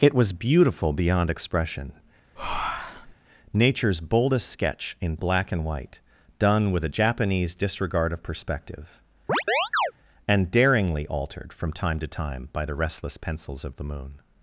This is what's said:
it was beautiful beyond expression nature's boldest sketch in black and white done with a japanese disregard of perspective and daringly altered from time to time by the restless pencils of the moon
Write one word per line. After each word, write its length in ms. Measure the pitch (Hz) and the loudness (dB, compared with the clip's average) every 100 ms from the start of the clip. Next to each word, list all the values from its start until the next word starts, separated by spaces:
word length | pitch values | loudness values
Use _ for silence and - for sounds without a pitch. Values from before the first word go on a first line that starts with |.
it 140 | 151 | 6
was 180 | 131 104 | 6 2
beautiful 600 | 87 113 165 156 85 78 | 2 2 6 6 4 -2
beyond 360 | 76 87 90 82 | 2 2 4 2
expression 640 | 78 - 85 80 - 69 - _ _ _ - - - - - - - - - _ - - | -2 -2 -2 -2 -6 -10 -14 _ _ _ -12 -6 -4 -4 -6 -12 -16 -20 -20 _ -20 -4
nature's 480 | 101 123 135 113 85 | 4 4 4 0 0
boldest 480 | 80 113 135 131 - | 2 2 4 0 -2
sketch 480 | - 78 - - - | -2 -2 -2 -10 -6
in 140 | 85 | -4
black 380 | 78 90 92 - | -2 0 0 0
and 100 | 87 | -4
white 380 | 80 76 - - _ _ _ _ | -2 -6 -8 -18 _ _ _ _
done 360 | 101 107 104 | 4 4 4
with 100 | 90 | 2
a 60 | 78 | 0
japanese 680 | - 110 120 101 92 87 | 2 2 2 0 2 0
disregard 560 | - 98 - 92 87 82 | -2 -2 -2 -2 0 0
of 120 | 82 | -2
perspective 800 | - 73 - 80 - - 76 - _ _ - - - - 831 - 719 _ _ _ - | -6 -8 -4 -6 -6 -14 -14 -20 _ _ -6 -4 0 0 0 -2 -2 _ _ _ 0
and 240 | 101 90 | 2 4
daringly 560 | 117 135 123 92 78 76 | 4 4 4 2 -2 -2
altered 460 | 76 69 - - | -4 -4 -8 -14
from 180 | - 82 | -6 -6
time 260 | 73 87 78 | -2 -2 -2
to 60 | 73 | -4
time 420 | - 76 65 64 | -6 -6 -6 -8
by 140 | 78 | -6
the 100 | 73 | -4
restless 420 | 71 80 - 73 - | -2 -2 -2 -6 -8
pencils 460 | - 80 - 69 | -6 -6 -6 -8
of 140 | 71 - | -8 -8
the 80 | |
moon 300 | 73 71 67 69 _ _ | -8 -6 -10 -14 _ _